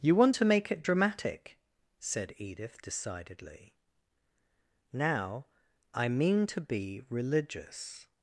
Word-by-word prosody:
"You 160 +3 +7
want 250 +4 +8
to 225 - +3
make 205 -1 +5
it 155 - -3
dramatic," 195 +4 0 0.4
said - - -4
Edith 105 +3 -11
decidedly. - - -9 1.2
"Now, 130 -4 -1 0.5
I 120 0 +1
mean 180 +12 +3
to 195 - -5
be 100 - -6
religious. 130 +6 -4
150 Hz, 110 wpm, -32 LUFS, 120-200 Hz, 1.2 s, want